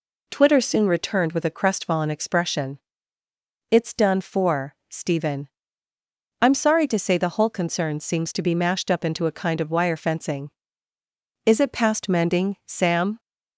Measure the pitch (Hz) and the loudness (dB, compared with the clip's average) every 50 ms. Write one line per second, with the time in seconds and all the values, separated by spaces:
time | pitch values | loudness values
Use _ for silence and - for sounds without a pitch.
0 | _ _ _ _ _ _ - - 277 285 302 269 - - - 226 214 190 175 170 | _ _ _ _ _ _ 2 4 4 6 6 4 2 2 0 0 2 2 0 0
1 | - - - 196 175 160 165 165 - 160 - - - 190 190 - - - 165 160 | -2 -2 -2 0 0 0 -2 -2 -4 -4 -4 0 -2 0 0 -2 -4 -2 -2 -2
2 | 156 156 151 - - - - 175 175 - - 156 135 135 143 - _ _ _ _ | -2 -4 -4 -6 -6 -2 0 0 0 0 -4 -4 -6 -6 -8 -14 _ _ _ _
3 | _ _ _ _ _ _ _ _ _ _ _ _ _ _ 220 233 - - - - | _ _ _ _ _ _ _ _ _ _ _ _ _ _ 2 2 2 2 0 2
4 | 214 196 190 190 - - - 196 185 175 156 139 135 143 _ _ _ _ - - | 2 2 2 0 -2 -2 -2 0 2 2 0 0 -4 -8 _ _ _ _ -12 -8
5 | - - 170 165 156 151 143 139 139 _ _ _ _ _ _ _ _ _ _ _ | -2 -2 -2 0 0 -2 -4 -4 -8 _ _ _ _ _ _ _ _ _ _ _
6 | _ _ _ _ _ _ _ _ 240 254 277 - - 294 311 330 311 285 - 202 | _ _ _ _ _ _ _ _ 2 4 4 4 2 2 4 4 2 2 0 -2
7 | - - 185 175 180 175 - - 214 220 - - 175 165 - - 165 156 151 151 | 2 0 0 2 0 -2 0 0 0 0 0 -4 -4 -4 -2 -4 -4 -2 -4 -6
8 | - - 175 165 165 - - - 160 175 170 170 175 175 185 - - - 180 165 | -4 -4 -2 -2 -4 -4 -4 -2 -2 0 0 0 0 0 -2 -4 -2 -2 -2 0
9 | - 160 160 - 170 160 - - - 175 165 156 160 156 160 165 175 180 160 151 | 0 -4 -2 -2 -4 -4 -4 -2 -4 -2 -2 -2 -2 -2 -2 0 0 0 -2 -2
10 | - 165 160 160 - - 147 139 139 151 _ _ _ _ _ _ _ _ _ _ | -2 -2 -2 -2 -4 -6 -6 -6 -8 -14 _ _ _ _ _ _ _ _ _ _
11 | _ _ _ _ _ _ _ _ _ 220 220 220 285 - - - 233 220 220 - | _ _ _ _ _ _ _ _ _ 2 4 4 2 0 0 0 0 0 0 -2
12 | - - 185 170 170 175 175 175 185 202 196 _ _ - - - 185 170 170 170 | -2 0 0 0 2 2 0 0 0 -2 -4 _ _ -10 -4 0 0 0 2 0
13 | 180 202 214 233 _ _ _ _ _ _ _ | 0 -2 -4 -8 _ _ _ _ _ _ _